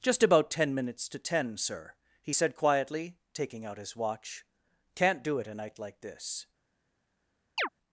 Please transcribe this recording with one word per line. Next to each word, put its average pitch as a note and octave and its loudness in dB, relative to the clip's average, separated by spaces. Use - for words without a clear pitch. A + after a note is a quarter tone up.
"Just B3 4
about E3+ 8
ten D3+ 0
minutes B2 -4
to C#3+ -10
ten, C3 -2
sir," E2+ -8
he D3 -4
said D#3 2
quietly, D3+ 2
taking A#2+ -6
out G2+ -8
his G2+ -12
watch. A2 -6
"Can't F#3 2
do D3 0
it G#2 -4
a G#2+ -10
night G#2+ -10
like G#2 -12
this." - -12